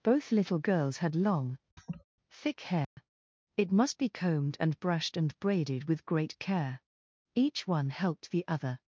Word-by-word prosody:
Both 260 +4 +4
little 195 -5 +3
girls 155 -5 +1
had 170 -2 -1
long, 160 -9 +1 0.7
thick 300 -1 -4
hair. 170 -6 -2 0.6
It 205 -3 +3
must 230 +9 +4
be 265 -3 +2
combed 155 -8 0
and 160 -3 +1
brushed 175 -1 0
and 155 -4 0
braided 155 -10 0
with 160 0 -1
great 155 -3 -1
care. 150 -9 -2 0.5
Each 265 -3 +2
one 150 -6 +1
helped 170 +2 -3
the 175 -1 0
other. 135 -5 -3
170 Hz, 155 wpm, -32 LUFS, 145-195 Hz, 0.7 s, Both